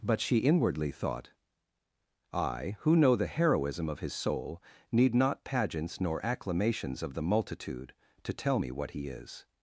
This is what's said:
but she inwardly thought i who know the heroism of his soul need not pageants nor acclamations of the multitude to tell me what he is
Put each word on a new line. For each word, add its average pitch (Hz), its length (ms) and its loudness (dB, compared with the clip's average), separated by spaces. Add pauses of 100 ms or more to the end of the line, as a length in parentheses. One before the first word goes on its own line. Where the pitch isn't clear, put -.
but 107 160 2
she 120 200 2
inwardly 98 520 2
thought 62 380 -4 (1040)
i 78 460 -2
who 160 160 4
know 143 200 8
the 95 120 0
heroism 82 640 0
of 73 100 -4
his 76 140 -4
soul 73 480 -4 (300)
need 120 220 4
not 131 300 2
pageants 87 580 -4
nor 82 240 -2
acclamations 98 800 -2
of 71 100 -6
the 78 80 -4
multitude 78 720 -2 (300)
to - 100 -4
tell 139 260 -2
me 65 140 -2
what 69 200 -6
he 71 180 -8
is 58 360 -12 (180)